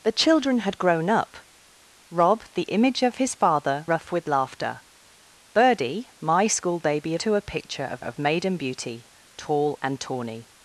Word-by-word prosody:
The 220 - +2
children 285 -3 +4
had 200 -3 -4
grown 175 +1 +2
up. 225 - 0 0.7
Rob, 175 +5 +3
the 180 - -1
image 250 +8 +2
of 245 -2 +2
his 260 0 0
father, 145 +1 +1
rough 165 +1 -2
with 170 -3 -3
laughter. 135 -2 -2 0.7
Birdie, 235 0 +3
my 175 +7 +3
school 175 -4 0
baby 155 +1 -1
of 165 - -2
to 220 +1 0
a 205 - +2
picture 155 -6 -7
of 125 0 -9
of 120 +3 -10
maiden 175 +5 0
beauty, 125 -5 -7 0.3
tall 150 -1 -1
and 135 0 -4
tawny. 115 -3 -8
170 Hz, 165 wpm, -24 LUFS, 145-210 Hz, 0.7 s, children